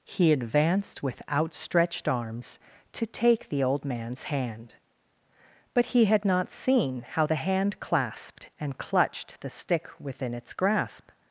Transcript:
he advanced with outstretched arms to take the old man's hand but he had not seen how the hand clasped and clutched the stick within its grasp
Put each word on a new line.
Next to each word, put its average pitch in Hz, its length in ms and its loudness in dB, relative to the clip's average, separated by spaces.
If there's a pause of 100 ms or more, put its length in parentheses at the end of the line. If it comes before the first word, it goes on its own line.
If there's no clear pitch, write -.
he 165 280 4
advanced 151 720 0
with 135 260 -4
outstretched 160 760 0
arms 120 520 -4 (340)
to - 120 -2
take 233 440 0
the 139 140 0
old 135 220 0
man's 120 380 -6
hand 117 520 -4 (1000)
but 240 140 4
he 240 180 6
had 202 200 2
not 185 260 2
seen 135 600 0
how 156 140 2
the 156 100 2
hand 190 440 0
clasped - 720 -4 (100)
and 143 180 -4
clutched - 640 -2
the - 100 -8
stick - 380 -2 (120)
within 131 340 -6
its 120 200 -10
grasp 185 580 -2 (200)